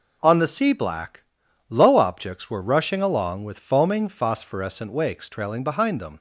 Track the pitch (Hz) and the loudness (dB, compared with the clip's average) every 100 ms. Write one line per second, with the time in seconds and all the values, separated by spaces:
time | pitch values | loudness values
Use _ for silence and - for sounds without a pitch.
0 | _ _ 160 170 160 - 277 240 98 82 | _ _ 4 4 2 0 0 0 -2 -4
1 | 82 - _ _ _ _ _ 117 214 262 | -10 -16 _ _ _ _ _ 6 6 8
2 | 95 90 95 90 - 104 92 147 - 196 | 4 -2 -12 -12 -10 -8 0 0 0 -2
3 | 196 139 87 92 104 98 _ 135 170 214 | 0 0 -2 -6 -10 -14 _ 2 2 0
4 | 214 - 113 110 - 98 95 - 107 127 | -4 -4 -4 -4 -6 -8 -6 -8 -8 -4
5 | 151 90 - - 104 113 135 143 220 147 | -4 -6 -12 -8 -8 -6 -6 -2 -2 -4
6 | 80 76 | -10 -14